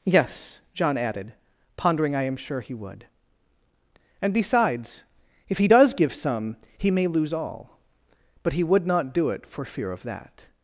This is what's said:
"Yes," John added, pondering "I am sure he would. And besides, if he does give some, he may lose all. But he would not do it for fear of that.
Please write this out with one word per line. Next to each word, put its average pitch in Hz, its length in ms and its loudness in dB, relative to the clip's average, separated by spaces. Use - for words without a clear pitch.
"Yes," - 560 2
John 147 240 0
added, 110 360 -6
pondering 156 380 2
"I 139 80 0
am 135 140 -4
sure 131 240 -8
he 127 120 -12
would. 101 320 -12
And 196 120 -2
besides, 196 720 0
if - 80 -2
he 202 100 4
does 233 280 8
give 156 200 2
some, 110 440 -4
he 196 140 0
may 185 160 2
lose 160 260 0
all. - 460 -10
But 160 100 -2
he 170 100 0
would 175 220 2
not 170 280 -2
do - 160 0
it 98 160 -6
for - 200 -10
fear 101 260 -6
of 90 120 -10
that. - 420 -12